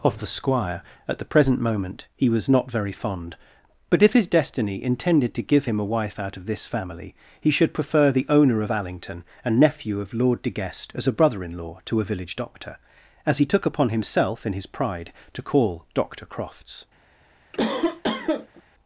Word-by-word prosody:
Of -, -, +2 dB
the -, -, -6 dB
squire, 115 Hz, -10 st, -1 dB, 0.3 s
at -, -, -3 dB
the -, -, -9 dB
present 135 Hz, -4 st, +5 dB
moment, 105 Hz, -5 st, -3 dB
he 130 Hz, -, +2 dB
was 115 Hz, +1 st, 0 dB
not 130 Hz, -1 st, +4 dB
very 105 Hz, -4 st, -2 dB
fond; 85 Hz, -4 st, -7 dB, 0.6 s
but -, -, +4 dB
if 210 Hz, 0 st, +8 dB
his 240 Hz, -5 st, +6 dB
destiny 130 Hz, -, 0 dB
intended 125 Hz, +1 st, +2 dB
to -, -, -3 dB
give 145 Hz, -2 st, +3 dB
him 115 Hz, -4 st, -1 dB
a 105 Hz, 0 st, -3 dB
wife 110 Hz, -2 st, -2 dB
out 95 Hz, 0 st, -7 dB
of 95 Hz, -, -14 dB
this 110 Hz, -1 st, -4 dB
family, 90 Hz, -8 st, -7 dB, 0.2 s
he 155 Hz, -, +3 dB
should 160 Hz, +2 st, +3 dB
prefer 150 Hz, -2 st, +3 dB
the 130 Hz, +1 st, +1 dB
owner 145 Hz, -7 st, +6 dB
of 105 Hz, -, -3 dB
Allington 90 Hz, -5 st, -5 dB, 0.2 s
and 120 Hz, -1 st, +1 dB
nephew 145 Hz, -10 st, +3 dB
of 100 Hz, +1 st, -7 dB
Lord 125 Hz, +1 st, +2 dB
De -, -, -3 dB
Guest -, -, -7 dB
as -, -, -1 dB
a -, -, +1 dB
brother 125 Hz, -, +3 dB
in 85 Hz, 0 st, -9 dB
law 85 Hz, +1 st, -11 dB
to 115 Hz, -, 0 dB
a 110 Hz, -, 0 dB
village 90 Hz, -3 st, -6 dB
doctor, -, -, -9 dB, 0.5 s
as -, -, +2 dB
he 145 Hz, -, +6 dB
took 195 Hz, +8 st, +1 dB
upon 145 Hz, -5 st, +2 dB
himself, 110 Hz, +1 st, 0 dB
in 100 Hz, -, -1 dB
his 95 Hz, 0 st, -7 dB
pride, 85 Hz, -3 st, -5 dB, 0.2 s
to -, -, -9 dB
call 105 Hz, -, +1 dB
Doctor -, -, -3 dB
Crofts. -, -, -11 dB
115 Hz, 190 wpm, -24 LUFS, 95-135 Hz, 0.6 s, if